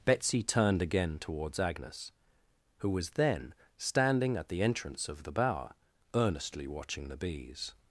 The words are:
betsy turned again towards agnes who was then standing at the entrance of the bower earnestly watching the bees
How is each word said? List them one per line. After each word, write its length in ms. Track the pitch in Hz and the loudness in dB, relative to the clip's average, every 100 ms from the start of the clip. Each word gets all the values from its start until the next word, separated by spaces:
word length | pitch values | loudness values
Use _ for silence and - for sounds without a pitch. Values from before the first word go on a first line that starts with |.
betsy 380 | - - - 127 | 4 2 2 0
turned 400 | 107 120 104 92 | 2 4 6 4
again 380 | 85 95 87 78 | 4 2 2 -2
towards 400 | - 78 78 - | -6 -4 -4 -2
agnes 520 | 90 78 65 - - _ _ _ _ _ _ _ | -2 -2 -10 -12 -14 _ _ _ _ _ _ _
who 120 | 101 | -2
was 220 | 92 85 | -2 -2
then 420 | - 151 82 - - _ _ | 2 2 2 -6 -16 _ _
standing 580 | - 139 131 131 127 | 0 4 4 4 2
at 140 | 110 - | 0 -4
the 140 | 87 | 0
entrance 440 | 110 117 80 69 - | 2 2 -6 -8 -8
of 160 | 78 | -8
the 80 | 76 | -4
bower 440 | 73 127 82 - - _ _ _ | 0 0 0 -8 -16 _ _ _
earnestly 500 | 117 113 78 - 78 | 2 2 2 -6 -8
watching 440 | 69 73 69 - 71 | -8 -8 -8 -8 -8
the 80 | 69 | -6
bees 560 | 90 76 62 - - - _ | -6 -6 -10 -12 -12 -14 _